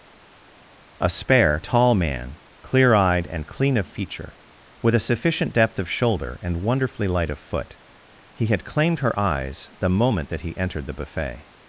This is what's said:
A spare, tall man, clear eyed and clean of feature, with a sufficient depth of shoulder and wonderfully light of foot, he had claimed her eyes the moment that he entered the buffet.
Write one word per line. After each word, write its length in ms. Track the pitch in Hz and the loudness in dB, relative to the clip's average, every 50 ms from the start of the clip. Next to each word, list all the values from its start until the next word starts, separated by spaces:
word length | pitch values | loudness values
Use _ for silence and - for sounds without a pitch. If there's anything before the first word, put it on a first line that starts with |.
| _ - - - - - - - - - - - - - - - - - - - | _ -20 -20 -20 -20 -20 -20 -20 -20 -20 -20 -20 -20 -20 -20 -20 -20 -20 -6 -2
A 80 | - 90 | 0 0
spare, 520 | - - - - 135 127 101 78 76 78 - | 2 0 2 4 4 4 6 4 2 0 -2
tall 320 | - - 120 123 123 120 | 0 0 2 4 4 4
man, 420 | 98 87 76 67 62 62 65 76 - - - - - - | 2 2 0 -2 -6 -8 -12 -14 -16 -20 -20 -20 -20 -8
clear 320 | - - 131 131 127 113 | 0 2 4 6 6 6
eyed 300 | 104 95 90 90 87 87 | 6 6 4 2 2 0
and 200 | - - 80 73 | -2 -6 -8 -8
clean 300 | - - - 135 139 135 | -8 -4 -2 0 0 2
of 100 | 113 95 | 0 -2
feature, 500 | - - - 98 - - - - - - - - - - - - - - - | -2 -6 -8 -8 -8 -8 -12 -12 -14 -16 -20 -20 -20 -20 -20 -20 -20 -14 0
with 120 | - 117 110 | 2 2 4
a 60 | 110 | 4
sufficient 540 | - - 120 110 - 170 160 - 165 - - | 2 2 -2 0 0 -2 0 0 -4 0 2
depth 260 | 117 113 110 - - | 2 2 2 0 -6
of 100 | 90 - | -6 -6
shoulder 480 | - - 123 120 107 82 76 62 65 - - | -2 0 0 0 0 0 -4 -6 -8 -6 -4
and 180 | 87 85 85 | -4 -4 -2
wonderfully 460 | 92 110 127 135 131 123 - - 104 | 0 -2 0 0 -2 -4 -4 -4 -2
light 240 | 95 90 90 85 76 | 0 0 0 0 -2
of 80 | 73 - | -4 -10
foot, 380 | - - - 73 - - - - - - - - - - - - - - - | -8 -6 -6 -6 -6 -8 -16 -20 -20 -20 -20 -20 -20 -20 -20 -20 -20 -20 -6
he 140 | - 117 | -4 0
had 180 | 107 110 98 - | 0 0 -2 -2
claimed 340 | - - 151 151 170 170 - | -4 -2 0 0 0 0 0
her 180 | 139 120 - | -2 -2 0
eyes 540 | 101 101 95 76 67 67 67 67 - - - - - | 0 0 0 0 -2 -4 -6 -8 -10 -12 -12 -8 -4
the 100 | 101 90 | 0 0
moment 400 | 92 98 117 131 117 85 73 - | 2 2 2 2 2 0 -2 -4
that 120 | 85 80 | -6 -6
he 160 | - 85 - | -6 -8 -4
entered 320 | - 92 90 - 80 69 | -4 -4 -4 -4 -6 -8
the 60 | 73 69 | -8 -8
buffet. 560 | - 71 - - 80 78 65 60 71 - - - - - | -10 -10 -8 -6 -6 -6 -6 -8 -12 -18 -20 -20 -20 -20